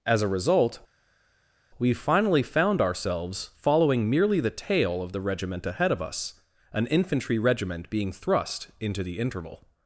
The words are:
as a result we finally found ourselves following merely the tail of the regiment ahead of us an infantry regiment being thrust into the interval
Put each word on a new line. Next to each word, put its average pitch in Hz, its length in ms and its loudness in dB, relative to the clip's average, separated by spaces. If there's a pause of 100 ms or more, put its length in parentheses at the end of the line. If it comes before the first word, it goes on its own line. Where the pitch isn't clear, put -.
as 113 180 4
a 104 40 0
result 117 520 2 (1000)
we 123 140 4
finally 165 500 2
found 175 380 0
ourselves 92 760 -4
following 143 540 2
merely 185 300 2
the 117 160 0
tail 92 480 0
of 90 80 -8
the 95 100 -4
regiment 92 460 -4
ahead 170 240 0
of 95 100 -2
us - 400 -10 (300)
an 110 160 0
infantry 151 520 0
regiment 104 500 0
being 101 240 -2
thrust - 560 -2 (100)
into 98 240 -4
the 90 160 -6
interval 104 480 -6 (180)